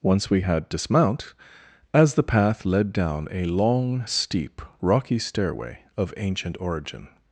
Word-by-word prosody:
Once 95 Hz, +1 st, +2 dB
we 95 Hz, -2 st, +3 dB
had 85 Hz, -4 st, -1 dB
dismount, -, -, +1 dB, 0.6 s
as 155 Hz, -2 st, +7 dB
the -, -, +3 dB
path 105 Hz, -1 st, +2 dB
led 100 Hz, +1 st, +1 dB
down 75 Hz, -6 st, -2 dB
a 90 Hz, -1 st, -4 dB
long, 120 Hz, +7 st, +1 dB
steep, 110 Hz, -, -2 dB, 0.2 s
rocky 125 Hz, +5 st, +2 dB
stairway 110 Hz, -, -4 dB, 0.2 s
of -, -, -3 dB
ancient 95 Hz, -4 st, -4 dB
origin. 80 Hz, -6 st, -7 dB
100 Hz, 140 wpm, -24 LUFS, 90-115 Hz, 0.6 s, as